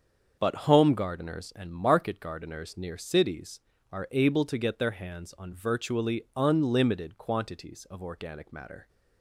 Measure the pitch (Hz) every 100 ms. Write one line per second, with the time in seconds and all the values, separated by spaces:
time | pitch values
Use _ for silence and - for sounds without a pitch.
0 | _ _ _ _ 101 - - 147 151 113
1 | 92 85 82 85 - - 90 85 104 165
2 | 107 95 85 80 80 80 80 - 90 80
3 | - 180 139 82 - - _ _ _ 98
4 | 92 131 139 147 143 123 113 - 117 95
5 | 92 87 87 - 92 90 107 120 - 117
6 | 113 117 - - 143 160 135 123 127 92
7 | 82 - - 113 107 87 - - - 92
8 | 90 82 85 76 - 80 64 - - _
9 | _ _